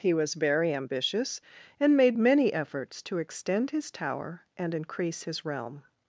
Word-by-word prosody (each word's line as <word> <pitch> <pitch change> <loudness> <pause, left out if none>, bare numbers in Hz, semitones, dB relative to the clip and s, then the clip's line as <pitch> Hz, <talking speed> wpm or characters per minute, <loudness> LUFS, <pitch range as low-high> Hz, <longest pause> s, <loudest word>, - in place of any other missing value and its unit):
He 180 -4 +4
was 155 -1 +1
very 155 +1 +2
ambitious, 135 - -2 0.4
and 290 0 +6
made 250 -3 +6
many 255 +2 +5
efforts 140 -4 -5
to 185 - -5
extend 195 - -2
his 310 -1 -4
tower 165 +2 -6
and 170 -2 -4
increase 165 +2 -4
his 165 0 -6
realm. 140 -2 -7
165 Hz, 160 wpm, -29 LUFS, 150-225 Hz, 0.4 s, and